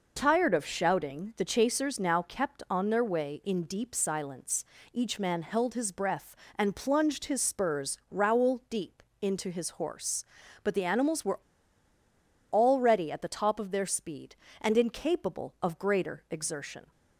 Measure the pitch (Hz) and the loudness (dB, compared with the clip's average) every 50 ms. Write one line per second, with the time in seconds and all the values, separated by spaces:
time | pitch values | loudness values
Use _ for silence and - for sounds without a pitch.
0 | _ _ _ - 247 285 311 359 359 277 185 151 - - - - 180 165 185 185 | _ _ _ 0 4 4 6 6 4 4 4 2 0 -4 -4 2 4 4 4 4
1 | 156 139 135 147 190 220 - - 180 - - 247 220 247 - - 269 285 254 - | 0 -4 -8 -10 -10 -12 -4 -4 -4 0 4 4 4 4 2 0 -2 -2 -2 -2
2 | 190 175 165 175 175 - - - 262 - _ - - _ 196 185 190 214 220 233 | 0 2 2 2 0 -2 -2 -4 -4 -4 _ -18 -8 _ -2 0 0 2 2 2
3 | 247 220 175 160 147 143 147 - _ 196 190 180 170 - 190 202 247 247 - - | 2 2 0 -2 -2 -2 -6 -6 _ -2 -2 -2 -2 -4 -4 -6 -6 -4 -4 -2
4 | - 170 156 156 147 139 135 123 - - - - - _ - - - - - 240 | -2 0 -2 -2 -4 -6 -10 -12 -8 -6 -6 -6 -6 _ -20 -20 -20 -8 -2 -2
5 | 247 202 - - 202 180 175 170 156 - 190 226 240 247 233 240 233 196 180 - | -2 -2 -2 -2 0 0 0 -2 -2 -2 0 0 0 0 -2 -4 -4 -4 -4 -4
6 | 196 190 175 147 - - - - - - - - 208 202 185 - - 262 277 302 | -2 -2 -2 -4 -8 -16 -20 -20 -20 -12 -2 0 0 0 0 -2 0 2 2 4
7 | 311 311 269 - - - 285 - - - - - 196 170 151 143 139 139 - - | 4 2 0 -2 -4 -4 -2 -2 -2 -2 -2 0 0 0 0 -2 -4 -6 -8 -10
8 | _ _ - 180 202 208 226 240 247 254 262 233 _ _ - 220 165 - _ _ | _ _ -2 0 2 4 4 4 4 4 2 0 _ _ -4 -4 -4 -6 _ _
9 | _ _ _ _ - 196 190 185 - 190 165 180 160 - - - 170 - - - | _ _ _ _ -2 -2 -2 -2 -4 -6 -6 -6 -8 -8 -6 -6 -8 -8 -8 -8
10 | - - - - - _ - - - - - - _ 208 - 202 185 175 190 233 | -6 -6 -6 -6 -8 _ -20 -20 -20 -20 -20 -4 _ -2 0 0 0 2 2 2
11 | 277 302 320 302 - 196 190 - _ _ _ _ _ _ _ _ _ _ _ _ | 2 2 0 0 -2 -2 -4 -4 _ _ _ _ _ _ _ _ _ _ _ _
12 | _ _ _ _ _ _ _ _ _ _ - 208 233 254 277 262 247 233 220 202 | _ _ _ _ _ _ _ _ _ _ 4 4 6 6 6 6 6 4 4 4
13 | 170 147 139 - - 170 - - 214 208 214 233 214 190 185 196 196 - - - | 2 -6 -6 -8 -8 -10 -6 0 0 0 0 0 -6 -4 -2 -2 -2 -2 -4 -6
14 | _ 170 151 131 131 - - _ - - - - - 220 220 233 240 233 - - | _ -10 -12 -12 -14 -16 -20 _ -20 -20 -18 -4 0 4 4 4 4 4 -2 -4
15 | - 302 349 339 - 185 - - 123 135 _ _ - 180 165 _ - 196 202 190 | -2 -2 -2 0 -2 -6 -6 -4 -10 -10 _ _ -4 -4 -4 _ 0 0 2 2
16 | 170 156 - 151 _ _ - 160 151 - 165 143 135 - - - - - _ _ | 0 -2 -8 -12 _ _ -10 -6 -6 -6 -6 -6 -8 -10 -14 -16 -18 -20 _ _
17 | _ _ _ | _ _ _